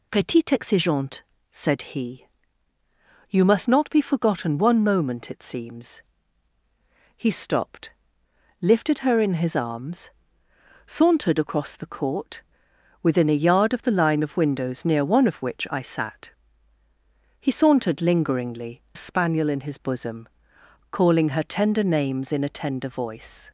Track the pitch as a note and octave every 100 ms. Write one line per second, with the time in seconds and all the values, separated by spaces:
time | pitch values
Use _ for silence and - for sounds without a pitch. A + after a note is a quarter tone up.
0 | _ G#3 - E4 - C4+ - F#3+ E3+ C#3+
1 | C3+ - _ _ _ - - C3+ - C#3
2 | B2 B2+ _ _ _ _ _ _ _ _
3 | _ _ _ F#3 F#3 G3+ - C4 D4+ D#4
4 | - C#4 A3 F#3+ E3+ D3 G#3+ A#3 G#3 F#3+
5 | C#3 A#2+ - - - B2+ A#2 A#2 A#2+ -
6 | _ _ _ _ _ _ _ _ _ _
7 | _ _ A3+ - - C#3 - - - _
8 | _ _ _ _ _ _ F3+ A3 - D4+
9 | C4 A3+ G#3+ E3+ E3+ D#3 A#2 A#2 C3 F3
10 | - _ _ _ _ _ _ - - -
11 | E4 E4 F#3 D#3 D3 D3+ C#3+ - - -
12 | C3+ E3 - - _ _ _ _ _ _
13 | E3+ E3 D3+ D3+ E3 F#3 G#3+ A#3+ - F#3+
14 | D#3 D3+ D3+ - D3+ C3+ B2+ B2+ E3 D3+
15 | C#3+ A#3+ A#3+ - B2+ - - C#3+ - -
16 | A2 - - _ _ _ _ _ _ _
17 | _ _ _ _ - - D#4 C#4+ F#3 D#3
18 | E3+ F3 D3 C3 B2 A#2 A#2 A#2+ _ -
19 | - - E3+ D#3+ D3+ C#3+ C#3+ C#3 - B2+
20 | A#2 A2+ A2+ _ _ _ - _ _ -
21 | F3+ E3 D#3 D3+ D3+ - G#3+ G#3+ G3+ D#3
22 | C#3 C3 C3+ C#3+ C#3+ - D3 C3 C3 -
23 | A#2 A2 - - -